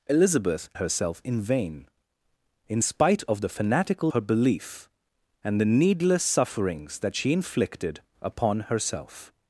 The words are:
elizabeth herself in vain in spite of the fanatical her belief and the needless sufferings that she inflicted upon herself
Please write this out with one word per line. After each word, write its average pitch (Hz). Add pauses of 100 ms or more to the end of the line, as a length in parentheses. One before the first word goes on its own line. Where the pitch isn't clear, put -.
elizabeth 143
herself -
in 120
vain 95 (800)
in 110
spite 175
of 104
the 117
fanatical 151
her 120
belief 110 (560)
and 104
the 107
needless 170
sufferings 90
that 101
she -
inflicted 120 (220)
upon 104
herself - (180)